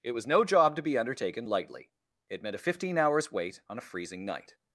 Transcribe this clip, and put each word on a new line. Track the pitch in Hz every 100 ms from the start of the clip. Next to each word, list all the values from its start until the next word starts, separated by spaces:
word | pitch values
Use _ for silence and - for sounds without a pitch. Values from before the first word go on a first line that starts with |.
It | 120
was | 120 120
no | 175 220
job | 185 156 151
to |
be | 151 131
undertaken | 113 - 95 101 107
lightly. | 98 80 62 - _ _ _ _
It | 92
meant | 104 101
a |
fifteen | 170 175 185 170
hours' | 151 151 147
wait | 98 87 - -
on | 107
a |
freezing | - 90 85 92 98
night. | 76 - _ _